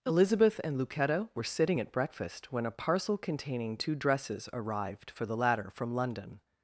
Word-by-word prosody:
Elizabeth 210 +5 +6
and 145 -4 -2
Lucetta 150 - +1
were 115 - -3
sitting 160 - +2
at - - -3
breakfast 130 +1 -4
when 120 -1 -1
a 115 - -2
parcel 180 - +1
containing 135 - -4
two 155 +7 -1
dresses 135 -6 0
arrived 105 -4 -5
for 115 - -5
the 110 0 -3
latter 115 -4 +2
from 120 +4 -5
London. 120 -6 -3
130 Hz, 170 wpm, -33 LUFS, 115-160 Hz, -, Elizabeth